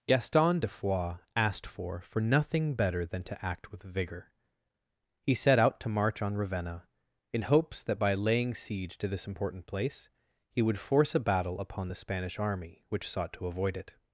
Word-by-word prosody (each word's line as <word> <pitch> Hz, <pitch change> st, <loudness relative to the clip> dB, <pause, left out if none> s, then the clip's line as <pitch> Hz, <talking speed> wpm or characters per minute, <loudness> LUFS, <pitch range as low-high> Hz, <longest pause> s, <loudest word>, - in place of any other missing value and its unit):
Gaston 155 Hz, +7 st, +5 dB
de 155 Hz, -, 0 dB
Foix 90 Hz, -3 st, -2 dB
asked 110 Hz, -4 st, +2 dB
for 85 Hz, -, -7 dB
for 110 Hz, -, -3 dB
nothing 150 Hz, +6 st, +3 dB
better 90 Hz, -7 st, +1 dB
than 90 Hz, +2 st, -6 dB
to 100 Hz, +1 st, -9 dB
act 90 Hz, +2 st, -5 dB
with 105 Hz, -2 st, -14 dB
vigor. 95 Hz, -3 st, -6 dB, 0.9 s
He 135 Hz, -2 st, +3 dB
set 135 Hz, 0 st, +7 dB
out 110 Hz, -, +5 dB
to -, -, -4 dB
march 105 Hz, 0 st, +1 dB
on 100 Hz, 0 st, -1 dB
Ravenna, 90 Hz, -4 st, -4 dB, 0.4 s
in 115 Hz, -1 st, -1 dB
hopes 150 Hz, +7 st, +3 dB
that -, -, -2 dB
by 100 Hz, -2 st, +4 dB
laying 115 Hz, +4 st, +2 dB
siege 95 Hz, -5 st, -7 dB
to 105 Hz, -, -2 dB
this 100 Hz, -2 st, -5 dB
important 95 Hz, -2 st, -5 dB
place -, -, -4 dB, 0.4 s
he 120 Hz, -, +1 dB
would 110 Hz, -3 st, +2 dB
force 145 Hz, +8 st, +4 dB
a -, -, +4 dB
battle 90 Hz, -4 st, 0 dB
upon 95 Hz, -1 st, -6 dB
the 95 Hz, -, -6 dB
Spanish 90 Hz, -2 st, -5 dB
army, 100 Hz, -6 st, -4 dB
which -, -, -3 dB
sought -, -, -4 dB
to 90 Hz, -, -7 dB
avoid 95 Hz, +2 st, -1 dB
it. -, -, -11 dB
100 Hz, 185 wpm, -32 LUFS, 90-115 Hz, 0.9 s, set